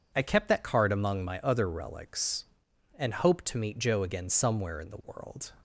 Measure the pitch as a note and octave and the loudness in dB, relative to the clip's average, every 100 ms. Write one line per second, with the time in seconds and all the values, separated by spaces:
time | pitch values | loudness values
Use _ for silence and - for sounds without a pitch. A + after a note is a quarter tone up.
0 | _ C3+ C3+ G#3 - G#3+ - B2 G#2 G2+ | _ -4 2 0 4 0 4 4 4 4
1 | G2+ G2 F2+ F#2 C3+ A#2+ F#2+ E2 - - | 0 0 -4 -2 0 2 0 -2 -8 -12
2 | E2 - - - - _ _ _ _ - | -10 -4 -4 -4 -8 _ _ _ _ -4
3 | C3 - F3 F3 - A#2+ G#2+ - A#2+ G#2+ | -4 2 4 4 0 -2 -4 -2 2 2
4 | F#2 F#2 F2+ - B2 A2 F2+ D#2 D#2+ G#2 | 0 -4 0 2 2 0 -2 -6 -10 -14
5 | - - - C#3 - - | -14 -14 -14 -12 -14 -12